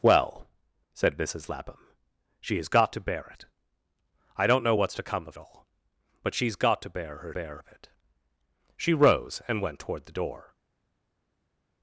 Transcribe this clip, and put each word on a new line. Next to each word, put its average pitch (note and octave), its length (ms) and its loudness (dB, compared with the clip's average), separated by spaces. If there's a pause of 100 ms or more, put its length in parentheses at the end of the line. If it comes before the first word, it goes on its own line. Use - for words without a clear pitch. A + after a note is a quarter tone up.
"Well," F2+ 460 4 (480)
said D#2+ 220 0
Missus D#2+ 300 -6
Lapham, - 400 -12 (520)
"she - 180 -4
has D#2+ 120 -6
got A2+ 240 6
to A2+ 80 -6
bear F2 320 -6
it. - 120 -20 (880)
I G2 120 2
don't B2 160 4
know A#2 120 2
what's G2+ 200 0
to - 100 -8
come E2+ 240 -6
of E2 100 -16
all. - 280 -20 (560)
But B2 120 -4
she's A2+ 220 -2
got A#2 260 2
to F#2+ 80 -14
bear D#2 280 -8
her D#2 160 -12
bear D2+ 280 -8
of - 100 -20
it." - 220 -20 (880)
She - 160 0
rose G2 560 4
and A2 140 -2
went D#2 160 -4
toward D#2+ 260 -8
the D#2+ 140 -10
door. D2 320 -6 (1300)